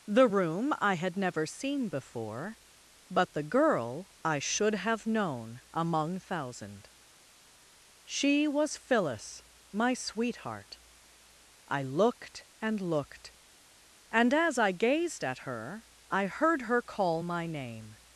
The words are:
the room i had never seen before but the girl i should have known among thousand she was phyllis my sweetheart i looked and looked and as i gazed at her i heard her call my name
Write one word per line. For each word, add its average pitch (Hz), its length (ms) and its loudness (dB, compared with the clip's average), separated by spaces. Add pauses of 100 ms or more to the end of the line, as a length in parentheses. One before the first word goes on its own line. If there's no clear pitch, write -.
the 247 200 8
room 196 540 2
i 202 160 2
had 175 200 -2
never 180 300 0
seen 269 440 -4
before 127 680 -8 (520)
but 180 240 2
the 151 100 -2
girl 165 640 2 (160)
i 156 140 0
should 208 360 0
have 214 320 -2
known 135 540 -2 (140)
among 165 460 0
thousand 117 720 -10 (1120)
she 285 440 2
was 294 280 0
phyllis 160 680 -2 (280)
my 240 220 2
sweetheart 196 840 -6 (920)
i 139 160 -2
looked 165 600 0 (140)
and 220 200 -2
looked 165 540 -2 (760)
and 240 240 4
as 311 240 2
i 208 140 4
gazed 269 520 0
at 131 160 -4
her 131 460 -8 (240)
i 196 160 2
heard 302 360 2
her 240 200 2
call 170 400 0
my 170 280 -4
name 113 500 -10 (180)